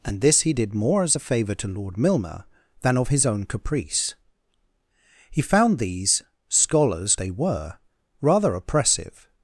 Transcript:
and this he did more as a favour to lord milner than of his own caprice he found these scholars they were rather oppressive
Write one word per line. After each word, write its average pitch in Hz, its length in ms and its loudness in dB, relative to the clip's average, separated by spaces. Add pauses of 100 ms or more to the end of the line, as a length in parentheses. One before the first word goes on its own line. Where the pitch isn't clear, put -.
and 101 180 -6
this 147 200 4
he 160 120 0
did 110 200 -2
more 139 300 2
as 160 140 0
a 139 40 -4
favour 107 360 -2
to - 120 -8
lord 95 300 -8
milner 110 480 0 (360)
than 127 160 2
of 123 120 0
his 143 160 2
own 104 200 0
caprice - 680 -4 (1120)
he 156 120 -2
found 208 360 2
these 92 460 -2 (280)
scholars 104 640 2
they 95 160 -4
were 92 480 -4 (420)
rather 175 320 2
oppressive - 760 -2 (160)